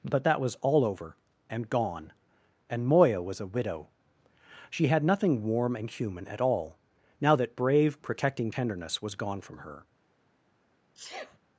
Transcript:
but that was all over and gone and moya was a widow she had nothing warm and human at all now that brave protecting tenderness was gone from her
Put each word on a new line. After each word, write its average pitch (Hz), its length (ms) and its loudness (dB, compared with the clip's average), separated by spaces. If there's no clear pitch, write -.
but 135 220 -2
that 151 160 2
was 127 220 -2
all 139 220 4
over 90 320 -4
and 110 200 -6
gone 87 440 -4
and 120 180 -2
moya 135 340 6
was 92 180 -6
a 104 60 -6
widow 95 420 -4
she 160 180 0
had 151 160 4
nothing 165 400 2
warm 120 320 0
and 113 140 -8
human 98 380 -6
at 104 140 -6
all 117 360 0
now 147 160 6
that 123 200 -2
brave 143 460 2
protecting 123 500 -2
tenderness 101 520 -4
was 104 140 -8
gone 98 260 -6
from - 180 -18
her 76 280 -16